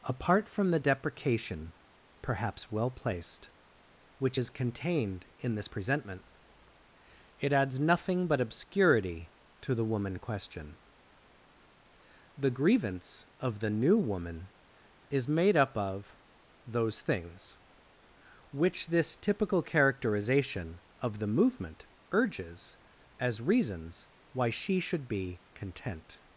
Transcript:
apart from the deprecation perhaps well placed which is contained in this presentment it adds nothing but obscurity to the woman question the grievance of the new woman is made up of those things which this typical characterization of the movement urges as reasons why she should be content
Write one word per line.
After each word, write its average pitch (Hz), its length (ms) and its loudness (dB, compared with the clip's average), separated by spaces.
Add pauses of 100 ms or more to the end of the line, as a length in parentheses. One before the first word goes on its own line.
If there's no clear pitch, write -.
apart 180 460 2
from 196 220 2
the 160 80 4
deprecation 120 960 0 (480)
perhaps - 500 -4
well 113 200 0
placed - 580 -6 (680)
which 131 220 0
is 123 120 0
contained 123 800 -2 (120)
in 117 180 -2
this 104 120 -6
presentment 104 580 -4 (1160)
it 139 140 0
adds 139 260 2
nothing 175 480 2
but 151 120 2
obscurity 110 920 2 (280)
to - 140 -4
the 113 120 2
woman 101 340 -2
question 82 580 -8 (1600)
the 135 140 2
grievance 127 760 0 (140)
of 117 200 -4
the 107 120 0
new 127 260 4
woman 90 520 -4 (600)
is 131 180 -2
made 170 300 4
up 139 200 4
of 98 400 -4 (480)
those 113 360 0
things 87 580 -4 (920)
which 160 360 0
this 165 280 2
typical 196 460 0
characterization 117 1160 2 (240)
of 104 160 -4
the 107 80 -2
movement 107 580 0 (260)
urges 127 680 -2 (420)
as 117 220 -2
reasons 117 680 0 (240)
why 127 180 0
she 185 300 0
should 156 280 -4
be 92 340 -4 (120)
content - 680 -10 (180)